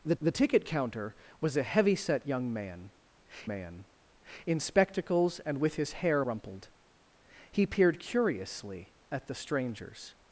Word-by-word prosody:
The 165 Hz, +1 st, +2 dB
the 165 Hz, +1 st, +2 dB
ticket 280 Hz, -, +4 dB
counter 115 Hz, -8 st, -3 dB, 0.3 s
was 155 Hz, -2 st, 0 dB
a 145 Hz, -, +4 dB
heavy 200 Hz, +6 st, +4 dB
set 145 Hz, -, -1 dB
young 125 Hz, -3 st, -2 dB
man 100 Hz, -3 st, -8 dB, 0.5 s
man, 95 Hz, -2 st, -9 dB, 0.6 s
in 165 Hz, -2 st, +1 dB
spectacles 175 Hz, -1 st, +3 dB
and 145 Hz, -3 st, -4 dB
with 155 Hz, 0 st, +1 dB
his 150 Hz, -1 st, -2 dB
hair 150 Hz, -6 st, +2 dB
rumpled. 105 Hz, -5 st, -7 dB, 0.8 s
He 200 Hz, -1 st, +3 dB
peered 175 Hz, -4 st, +4 dB
curiously 100 Hz, -, -3 dB, 0.2 s
at 135 Hz, -1 st, -6 dB
the -, -, -7 dB
strangers. 125 Hz, -6 st, -5 dB
145 Hz, 140 wpm, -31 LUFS, 105-175 Hz, 0.8 s, ticket